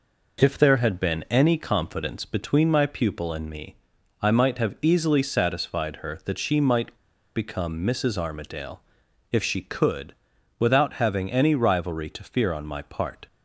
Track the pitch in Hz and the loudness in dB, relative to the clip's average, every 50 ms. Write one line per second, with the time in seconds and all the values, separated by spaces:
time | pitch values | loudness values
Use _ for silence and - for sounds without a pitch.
0 | _ _ _ _ _ _ _ - 143 139 - - 147 139 135 123 120 113 92 90 | _ _ _ _ _ _ _ 2 2 2 6 4 6 6 6 4 4 0 0 2
1 | 95 85 80 80 - - 113 127 143 160 170 160 - - 110 90 80 73 - 82 | 0 0 0 -2 -2 0 4 4 4 4 2 0 0 0 0 0 0 -2 -6 -6
2 | 80 73 - - - - - 104 - - - 147 160 165 160 151 143 143 - - | -6 -6 -8 -8 -10 -6 -6 -6 -2 2 2 2 4 4 4 2 0 0 -2 0
3 | 123 101 87 - 87 85 80 78 78 78 76 76 76 - - _ _ _ _ _ | -2 -2 0 -2 -4 -4 -4 -4 -6 -8 -8 -10 -12 -14 -16 _ _ _ _ _
4 | _ _ _ _ - 107 110 120 127 135 120 - 117 104 - - - 160 175 175 | _ _ _ _ 0 2 4 4 2 2 0 -2 -4 -4 -2 0 2 2 2 2
5 | 160 160 147 143 131 - - 117 92 87 87 87 - - - 85 78 78 73 - | 2 2 2 2 0 0 0 0 0 0 -2 -4 -8 -6 -4 -4 -4 -4 -8 -8
6 | - 76 78 78 _ - 95 - - - 151 147 147 131 123 117 113 - _ _ | -10 -10 -10 -6 _ -6 -4 -4 -2 0 0 2 4 2 2 0 -2 -6 _ _
7 | _ _ _ _ _ _ _ 113 110 - - 95 87 82 82 82 87 110 127 - | _ _ _ _ _ _ _ -6 -6 -4 -4 -4 -4 -4 -4 -2 -2 -2 -2 0
8 | - 127 104 98 85 80 78 76 76 - - 76 69 65 - - _ _ _ _ | -2 -2 -2 -2 -4 -6 -6 -10 -12 -10 -10 -10 -10 -10 -12 -16 _ _ _ _
9 | _ _ _ _ _ _ - 110 - - - 98 - _ - - 160 123 82 71 | _ _ _ _ _ _ -2 -2 -2 -2 -4 -6 -6 _ -2 0 0 0 0 -4
10 | 71 - - _ _ _ _ _ _ _ _ _ 117 117 127 139 147 135 - - | -10 -14 -18 _ _ _ _ _ _ _ _ _ 0 2 4 2 2 0 -2 -2
11 | 123 110 95 98 92 98 117 127 139 156 151 131 117 107 92 87 85 87 82 80 | 0 0 0 -2 -4 0 0 2 2 2 2 4 4 2 2 2 0 -4 -4 -4
12 | 78 76 - - 98 - - 127 117 92 80 76 78 73 73 73 73 _ - - | -6 -8 -10 -14 -16 -4 0 0 0 0 0 -4 -6 -6 -8 -8 -8 _ -4 -4
13 | 92 71 - _ - _ _ _ | -4 -4 -4 _ -20 _ _ _